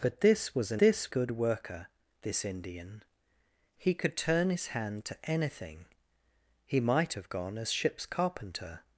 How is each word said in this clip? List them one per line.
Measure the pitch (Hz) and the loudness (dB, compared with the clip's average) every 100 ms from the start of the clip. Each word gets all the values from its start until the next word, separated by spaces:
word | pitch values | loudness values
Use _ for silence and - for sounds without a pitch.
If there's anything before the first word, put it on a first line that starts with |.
"But | 127 - | 0 4
this | 208 214 - | 6 6 2
was | 131 104 | -2 0
an | 107 | 6
this | 214 - - | 6 6 -2
good | 127 123 | -2 0
worker, | 117 117 110 - 87 90 _ _ _ | 0 2 0 -4 -12 -12 _ _ _
this | 107 95 104 | -4 -4 -4
Indian; | 95 90 87 90 107 _ _ _ _ _ _ _ _ | -6 -8 -12 -12 -16 _ _ _ _ _ _ _ _
he | 185 180 | 0 0
could | 165 - | -2 -2
turn | 160 165 185 | 2 2 2
his | 180 - | 0 -4
hand | 123 107 104 - | -4 -2 -6 -8
to | - | -10
anything; | - 160 151 - 85 78 87 _ _ _ _ _ _ _ | -2 0 -2 -4 -12 -12 -20 _ _ _ _ _ _ _
he | _ 135 | _ 2
might | 120 135 170 | 4 2 2
have | - - | -6 -6
gone | 95 92 107 | -6 -4 -6
as | 113 | -4
ship's | - - - | 0 0 -2
carpenter." | - - 180 - 101 - 87 85 _ | -8 -2 -2 -2 -10 -10 -10 -14 _